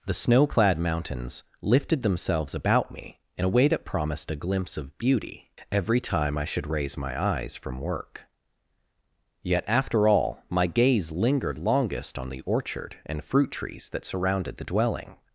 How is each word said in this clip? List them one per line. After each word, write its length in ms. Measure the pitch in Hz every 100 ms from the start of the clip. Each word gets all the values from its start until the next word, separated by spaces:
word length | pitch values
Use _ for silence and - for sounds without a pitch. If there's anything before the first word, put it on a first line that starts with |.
| -
The 80 |
snow 320 | 92 - 120 147
clad 320 | - 101 80
mountains 640 | 85 82 - 64 62 - _ _
lifted 400 | 90 131 - 147
themselves 540 | 110 87 - 82 76
about 360 | 78 101 120 -
me 280 | - - - _ -
in 80 |
a 60 | 92
way 180 | 123 147
that 180 | 165
promised 460 | - 87 76 76 -
a 60 | 76
glimpse 400 | 87 95 90 -
of 200 | 69 _
beauty 540 | 120 131 - - _ - -
every 260 | 101 87 120
time 400 | - 82 73 73
I 60 |
should 240 | 73 - 73
raise 280 | 76 71 -
my 240 | 67 65
eyes 360 | 101 73 58 -
from 240 | - 65
work. 460 | 78 76 - - - _ _ _ _ _ _ _ _ _ _ _
Yet 220 | 87 87 -
after 400 | 120 - 110 107
all 380 | 98 55 57 _
my 200 | 90 90
gaze 420 | 117 127 120 78
lingered 480 | 82 113 143 80 71
longest 580 | 92 131 110 62 - -
on 120 | 65
the 140 | 67
orchard 560 | - 117 - - 82 - -
and 180 | 78
fruit 260 | - 135 139
trees 380 | - - - -
that 140 | -
surrounded 540 | - 95 92 95 90 -
the 60 |
dwelling. 520 | - 95 117 87 - - _